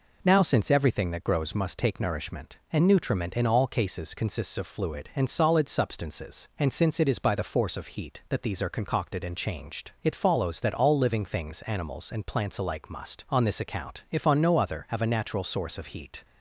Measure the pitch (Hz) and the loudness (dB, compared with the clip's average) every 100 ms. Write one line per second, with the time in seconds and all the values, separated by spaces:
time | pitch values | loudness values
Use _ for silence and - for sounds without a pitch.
0 | _ _ 185 196 180 120 - 143 135 - | _ _ 4 6 6 4 4 4 4 2
1 | 90 85 - 87 78 107 92 - 113 - | -2 -2 0 0 0 -2 -2 0 0 0
2 | 95 78 - 73 - - _ 156 180 196 | -2 -2 -6 -8 -12 -20 _ 2 6 4
3 | - 95 85 117 120 120 131 - 101 - | 4 0 0 0 2 2 2 0 0 -2
4 | 98 - 110 - - - - - 90 73 | -6 -2 -2 0 -2 -4 -6 -4 -4 -4
5 | - - 135 - 160 165 139 - - - | -6 -2 0 4 4 4 2 0 0 -2
6 | 80 - 78 - - - 139 - 165 - | -4 -6 -6 -8 -10 0 0 4 2 4
7 | 147 120 120 104 - 127 104 - - - | 2 2 2 0 0 0 0 -4 -8 -8
8 | 80 - _ 127 110 98 92 - 101 101 | -8 -12 _ -4 -2 -2 -2 -4 -2 -2
9 | 85 92 90 87 - 78 69 - - _ | -2 -6 -6 -4 -4 -6 -8 -10 -12 _
10 | 160 - 196 147 90 80 110 - 135 151 | -4 0 2 2 0 0 -2 2 2 4
11 | 127 113 98 - 78 - - 104 78 69 | 2 0 -2 -4 -4 -8 -4 -4 -4 -6
12 | - 107 - 120 104 - 92 78 - 78 | -6 -6 -4 -4 -2 -2 -4 -4 -10 -12
13 | - - - 135 113 - - - 127 - | -8 -10 -2 2 2 0 -2 -6 -8 -14
14 | _ 160 160 143 165 165 101 - - 110 | _ 0 2 4 4 2 2 -4 -6 -2
15 | 113 113 - 101 92 101 80 - 80 85 | 0 0 -2 -4 -2 -4 -4 -6 -6 -12
16 | 73 - _ _ | -12 -16 _ _